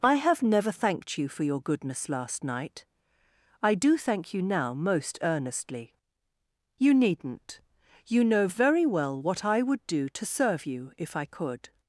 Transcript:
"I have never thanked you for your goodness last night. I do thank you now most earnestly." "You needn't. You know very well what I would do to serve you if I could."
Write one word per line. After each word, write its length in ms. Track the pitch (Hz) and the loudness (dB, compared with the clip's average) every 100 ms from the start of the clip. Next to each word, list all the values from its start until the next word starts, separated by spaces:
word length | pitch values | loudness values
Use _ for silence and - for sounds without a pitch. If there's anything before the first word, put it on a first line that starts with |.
"I 120 | 254 | 4
have 260 | 285 311 330 | 4 4 2
never 300 | 226 208 214 | 4 2 2
thanked 460 | - 214 170 - - | -2 -2 -2 -6 -6
you 100 | 139 | -6
for 160 | - | -2
your 180 | 147 139 | -2 -2
goodness 480 | 143 147 135 131 - | -2 -4 -4 -8 -6
last 340 | 135 120 - | -6 -6 -8
night. 420 | 139 123 143 - _ _ _ _ _ _ _ _ | -6 -6 -8 -14 _ _ _ _ _ _ _ _
I 140 | 214 | 0
do 220 | 202 285 320 | 4 4 4
thank 360 | - 202 170 | 2 -2 -2
you 80 | 196 | -4
now 320 | 185 190 123 | 0 0 -2
most 460 | 127 180 175 - - | -2 0 0 -2 -4
earnestly." 720 | 165 160 127 - - 123 117 _ _ _ _ _ _ _ _ _ | -2 -2 -4 -8 -8 -12 -12 _ _ _ _ _ _ _ _ _
"You 160 | 269 | 4
needn't. 680 | 269 233 165 131 123 - - _ _ _ _ - | 6 4 2 -6 -10 -14 -20 _ _ _ _ 0
You 160 | 233 | 2
know 240 | 233 214 196 | 4 4 2
very 400 | 196 262 330 320 | 2 4 4 2
well 360 | 180 139 135 | 0 -2 -2
what 220 | 156 185 | -4 -2
I 180 | 208 214 | 0 0
would 240 | 254 277 - | 0 -2 -2
do 200 | 156 139 | -4 -4
to 180 | - 214 | -6 -8
serve 400 | - 247 165 - | -2 0 -2 -6
you 280 | 127 131 _ | -8 -10 _
if 180 | - 156 | -8 -6
I 100 | 143 | -8
could." 440 | - 151 120 - _ | -6 -6 -6 -12 _